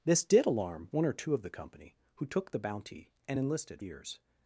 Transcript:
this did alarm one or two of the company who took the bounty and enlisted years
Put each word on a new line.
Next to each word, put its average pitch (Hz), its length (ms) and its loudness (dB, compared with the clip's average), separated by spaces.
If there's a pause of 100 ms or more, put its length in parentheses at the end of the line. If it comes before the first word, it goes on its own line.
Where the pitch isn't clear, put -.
this 170 200 4
did 233 240 8
alarm 90 420 -2
one 156 160 2
or 147 80 0
two - 220 -2
of 117 80 -4
the - 80 -10
company - 440 -14 (200)
who 156 100 -6
took 190 240 -2
the 120 100 -4
bounty 104 520 -8 (160)
and 135 120 -2
enlisted 139 460 -4
years - 400 -12 (240)